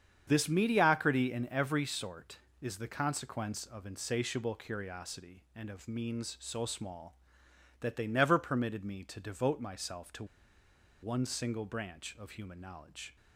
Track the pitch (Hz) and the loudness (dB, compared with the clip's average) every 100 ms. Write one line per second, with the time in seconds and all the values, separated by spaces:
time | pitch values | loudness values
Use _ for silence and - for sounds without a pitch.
0 | _ - - 147 156 165 226 220 160 156 | _ -20 4 4 6 4 6 8 8 8
1 | 156 131 127 120 120 131 135 151 139 - | 6 6 4 0 0 0 2 2 2 -2
2 | 98 85 - - _ _ 123 98 113 - | -6 -8 -14 -20 _ _ -8 -6 -8 0
3 | 143 143 127 - 107 104 - 110 95 92 | 0 0 -4 -4 -2 -4 -8 -10 -10 -8
4 | - 120 120 127 113 107 - 104 98 90 | 0 0 2 0 -2 -4 -4 -4 -4 -8
5 | 90 - 90 92 _ 110 107 98 - 113 | -10 -10 -12 -20 _ -10 -10 -8 -6 -4
6 | 117 117 113 - - 117 117 - 101 85 | -2 -2 -4 -8 -6 -2 -2 -2 -6 -8
7 | 85 - _ _ - - - _ 120 - | -12 -18 _ _ -20 -20 -20 _ -4 -2
8 | 107 120 139 170 - 123 117 107 101 98 | 0 6 8 6 6 2 2 -2 -6 -6
9 | 92 - 104 95 131 151 113 92 - 90 | -8 -10 -10 0 2 2 -6 -6 -8 -8
10 | 85 - 104 - - - _ _ - _ | -10 -12 -12 -12 -20 -20 _ _ -20 _
11 | 101 123 127 - 120 113 104 113 98 80 | -2 0 0 0 -2 -2 -4 -4 -6 -8
12 | - - 101 - 98 87 92 85 76 - | -12 -10 -12 -10 -10 -10 -10 -12 -14 -14
13 | - - _ | -14 -16 _